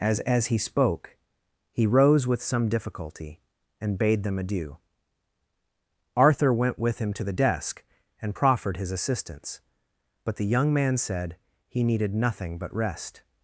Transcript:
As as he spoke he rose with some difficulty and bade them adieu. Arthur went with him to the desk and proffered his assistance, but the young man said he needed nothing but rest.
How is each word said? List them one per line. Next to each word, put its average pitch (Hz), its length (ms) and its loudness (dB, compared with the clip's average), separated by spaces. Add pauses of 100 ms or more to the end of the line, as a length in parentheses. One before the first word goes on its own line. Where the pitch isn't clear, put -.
As 107 200 0
as 120 260 0
he 117 100 2
spoke - 580 0 (560)
he 117 140 2
rose 135 400 6
with 123 160 0
some 120 260 0
difficulty 82 760 -6 (360)
and 104 200 -2
bade 107 240 2
them 98 160 -2
adieu. 90 400 -4 (1400)
Arthur 139 340 4
went 120 280 0
with 117 180 0
him 104 160 -2
to 107 100 -6
the 98 120 -2
desk 92 520 -2 (380)
and 104 140 -4
proffered 117 440 0
his 92 140 -6
assistance, - 680 -6 (640)
but 107 100 -4
the 104 100 -4
young 127 280 2
man 135 240 2
said 90 400 -4 (320)
he 123 160 0
needed 107 280 0
nothing 107 440 -2
but 87 180 -8
rest. - 480 -6 (200)